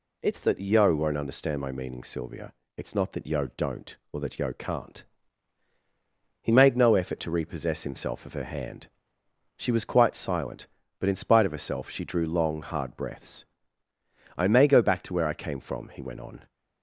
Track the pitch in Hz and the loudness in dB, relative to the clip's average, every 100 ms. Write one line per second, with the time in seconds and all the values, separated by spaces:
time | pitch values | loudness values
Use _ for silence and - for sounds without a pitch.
0 | _ _ - - 110 101 98 107 101 78 | _ _ -4 0 -2 -2 2 4 6 4
1 | 78 73 69 - 82 73 67 65 65 62 | 0 -2 -4 -4 -4 -4 -4 -6 -8 -8
2 | - 65 62 55 107 _ _ - - 104 | -8 -6 -8 -10 -14 _ _ -10 -4 -2
3 | 92 - - 76 67 - 71 57 - - | -2 -4 -4 -2 -2 -2 -4 -4 -12 -18
4 | _ 76 69 - 69 64 - 78 - - | _ -6 -6 -4 -4 -4 -6 -6 -8 -18
5 | - _ _ _ _ _ _ _ _ _ | -20 _ _ _ _ _ _ _ _ _
6 | _ _ _ _ - 117 139 123 120 101 | _ _ _ _ 4 6 6 6 4 4
7 | 90 - 85 82 80 82 80 76 - 67 | 2 -6 -2 -2 -2 -4 -2 -2 -4 -4
8 | 67 58 - 76 65 76 58 50 - _ | -4 -6 -8 -8 -6 -6 -6 -10 -18 _
9 | _ _ _ _ _ _ - 117 - 123 | _ _ _ _ _ _ 0 0 2 4
10 | 117 - - 87 65 53 - _ _ _ | 4 2 0 -2 -4 -10 -16 _ _ _
11 | 95 98 - 113 98 76 - 67 - - | 0 0 4 6 6 -2 -4 -6 -6 -8
12 | 87 87 80 85 80 78 76 80 65 - | -4 -2 0 2 0 -2 -4 -4 -4 -6
13 | 64 - - - - _ _ _ _ _ | -8 -8 -10 -10 -12 _ _ _ _ _
14 | _ _ - - 92 120 143 135 101 92 | _ _ -14 -2 4 6 8 6 6 0
15 | - 90 78 78 85 69 - 62 55 - | -2 0 0 -2 -6 -8 -6 -8 -8 -10
16 | 64 58 57 55 53 _ _ _ | -10 -10 -12 -14 -20 _ _ _